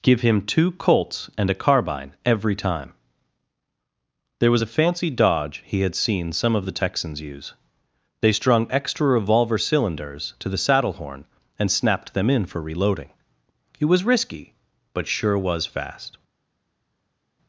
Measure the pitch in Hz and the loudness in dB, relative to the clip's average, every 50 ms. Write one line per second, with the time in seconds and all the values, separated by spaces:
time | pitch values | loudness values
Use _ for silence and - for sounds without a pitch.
0 | - 127 127 120 - 117 110 101 101 - - 160 165 180 175 - - - 151 101 | 6 6 4 6 4 2 2 2 0 0 0 2 0 0 -2 0 2 4 4 4
1 | 87 - - - - - _ - 101 95 95 - - 143 139 131 95 82 73 67 | 2 -2 -8 -14 -14 -10 _ -2 0 0 0 0 2 2 2 2 2 -2 -6 -8
2 | 69 71 - _ _ 120 117 104 107 107 101 101 - 95 85 78 71 - _ _ | -10 -14 -18 _ _ 0 0 2 0 -2 -2 -2 -2 -4 -4 -4 -6 -12 _ _
3 | _ _ _ _ _ _ _ _ _ _ _ _ _ _ _ _ _ _ _ _ | _ _ _ _ _ _ _ _ _ _ _ _ _ _ _ _ _ _ _ _
4 | _ _ _ _ _ _ _ _ 120 120 120 117 113 107 - - 156 175 175 - | _ _ _ _ _ _ _ _ 4 4 4 4 0 0 0 2 2 2 0 0
5 | 185 160 131 117 113 95 85 78 76 78 - - _ - - 95 95 95 87 - | -4 -4 2 4 4 4 4 2 -2 -6 -8 -14 _ -4 -2 0 0 0 -2 -2
6 | - - 104 92 85 82 82 - - 117 113 104 95 98 87 - 95 90 - - | -2 -2 -2 -2 -2 -4 -4 -2 0 0 0 0 -2 -4 -4 -2 -4 -2 -2 -6
7 | - 82 76 73 76 73 71 69 69 - - _ _ _ _ _ _ _ _ _ | -8 -6 -8 -8 -10 -10 -12 -12 -16 -18 -20 _ _ _ _ _ _ _ _ _
8 | _ _ _ _ - 110 107 - - 131 120 113 113 - 127 139 135 - - - | _ _ _ _ 2 2 2 2 2 4 4 4 2 0 -2 -4 -4 -4 -4 -2
9 | 151 139 127 117 101 98 110 117 120 110 117 101 - - 156 147 123 92 80 76 | 0 2 2 0 2 2 2 2 2 2 0 -2 0 0 0 0 0 0 -2 -6
10 | 76 71 71 73 - - - _ - 98 95 92 - - 135 135 127 101 82 - | -8 -10 -10 -12 -14 -14 -14 _ -6 -6 -4 -2 0 2 2 2 2 -2 -6 -6
11 | 80 71 69 67 73 _ _ _ _ _ _ - 107 95 - - - 113 98 - | -10 -12 -12 -14 -16 _ _ _ _ _ _ -2 -2 0 0 0 2 0 0 0
12 | - - _ 98 95 120 139 120 95 82 - 85 78 80 80 85 95 104 98 76 | -4 -6 _ -2 0 2 0 0 -2 -4 -6 -8 -6 -6 -2 0 0 0 0 -2
13 | 69 - _ _ _ _ _ _ _ _ _ _ _ _ _ _ 147 156 180 180 | -6 -14 _ _ _ _ _ _ _ _ _ _ _ _ _ _ 2 2 2 2
14 | 190 226 254 226 - _ - 78 73 _ _ _ _ _ _ _ _ _ _ 90 | 2 2 0 0 0 _ -10 -14 -14 _ _ _ _ _ _ _ _ _ _ -6
15 | 85 - - - - 107 101 101 95 92 85 85 82 - _ 78 71 69 - - | -4 -4 -6 -2 0 0 0 2 0 0 -2 -2 -4 -6 _ -8 -8 -8 -12 -16
16 | - - - _ _ _ _ _ _ _ _ _ _ _ _ _ _ _ _ _ | -20 -20 -20 _ _ _ _ _ _ _ _ _ _ _ _ _ _ _ _ _
17 | _ _ _ _ _ _ _ _ _ | _ _ _ _ _ _ _ _ _